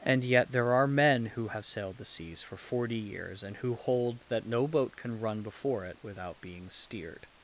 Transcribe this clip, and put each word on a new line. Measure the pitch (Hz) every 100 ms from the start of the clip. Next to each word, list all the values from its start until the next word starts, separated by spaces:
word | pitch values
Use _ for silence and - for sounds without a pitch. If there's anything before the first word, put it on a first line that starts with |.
And | - 131
yet | 123 123 -
there | 127 120
are | 123 139
men | 143 147 127 110
who | 117 110
have | 110
sailed | - - 98 92
the | 98
seas | - 82 82
for | - 95
forty | - 123 120 113
years | 104 95 90 95
and | 98 104
who | 127 117
hold | - 127 120 120 -
that | 113 104
no | 117 143
boat | 156 127 -
can | 123 110
run | 110 107
before | 107 - 139 117 90
it | 85
without | 110 101 90 82
being | 92 90 90
steered. | - - 110 80 - - -